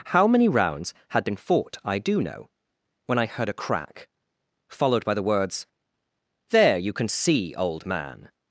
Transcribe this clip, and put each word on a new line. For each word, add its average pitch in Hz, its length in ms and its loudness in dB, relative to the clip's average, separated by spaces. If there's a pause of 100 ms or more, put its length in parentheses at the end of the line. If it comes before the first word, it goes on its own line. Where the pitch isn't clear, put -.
How 185 220 4
many 240 220 6
rounds 87 440 0 (160)
had 110 140 0
been 104 120 -2
fought - 500 -2
I 101 140 0
do 196 220 -2
know, - 280 -8 (560)
when 123 140 0
I 117 80 0
heard 110 220 -4
a 101 40 -6
crack, - 540 -6 (600)
followed 123 380 0
by 107 80 0
the 104 80 -2
words: 98 460 -2 (840)
"There 185 280 6
you 95 160 -4
can 117 140 -2
see, 104 480 0
old 82 300 -4
man!" 71 440 -8 (220)